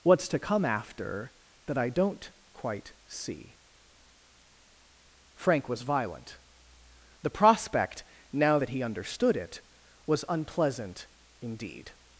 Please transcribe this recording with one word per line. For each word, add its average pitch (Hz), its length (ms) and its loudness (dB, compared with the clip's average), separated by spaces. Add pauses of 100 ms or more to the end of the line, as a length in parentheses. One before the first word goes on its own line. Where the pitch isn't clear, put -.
What's 180 260 6
to 160 100 0
come 202 280 0
after 104 640 -4 (340)
that 135 120 -2
I 123 120 2
don't 180 420 0 (220)
quite - 400 -6 (140)
see." - 500 -12 (1800)
Frank 156 340 2
was 120 120 -2
violent. 120 560 -4 (840)
The 147 80 -2
prospect, - 760 4 (280)
now 151 280 4
that 135 140 0
he 127 120 -4
understood 120 540 0
it, 87 240 -10 (440)
was 151 220 2
unpleasant 139 800 -2 (340)
indeed. 110 500 -10 (280)